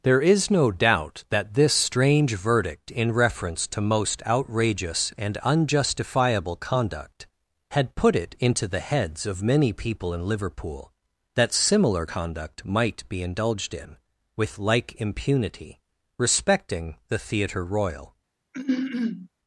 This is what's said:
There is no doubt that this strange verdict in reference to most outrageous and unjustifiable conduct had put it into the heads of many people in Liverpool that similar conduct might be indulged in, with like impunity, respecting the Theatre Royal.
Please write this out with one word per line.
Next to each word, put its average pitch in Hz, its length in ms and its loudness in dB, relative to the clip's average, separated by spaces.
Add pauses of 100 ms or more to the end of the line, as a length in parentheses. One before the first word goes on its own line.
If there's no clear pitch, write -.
There 131 180 4
is 190 280 4
no 156 220 4
doubt 92 580 2
that 104 240 -2
this 143 220 4
strange 139 580 2
verdict 95 560 -2
in 117 220 -2
reference 110 560 0
to - 140 -4
most 107 440 0
outrageous 110 920 0
and 104 280 -4
unjustifiable 127 1120 2
conduct - 720 -4 (440)
had 139 220 0
put 226 220 4
it 85 240 -2
into 123 280 2
the 92 120 -4
heads 98 480 -2
of 95 160 -4
many 127 300 4
people 101 420 -4
in 87 120 -4
Liverpool 90 640 -6 (440)
that 117 180 2
similar 110 540 4
conduct 82 600 -6
might 104 440 -2
be 90 140 -4
indulged 98 500 -2
in, 76 240 -14 (400)
with 110 220 -2
like 113 420 0
impunity, 110 800 -2 (380)
respecting 98 800 0 (100)
the 110 100 -2
Theatre 98 460 -2
Royal. 90 520 -4 (1300)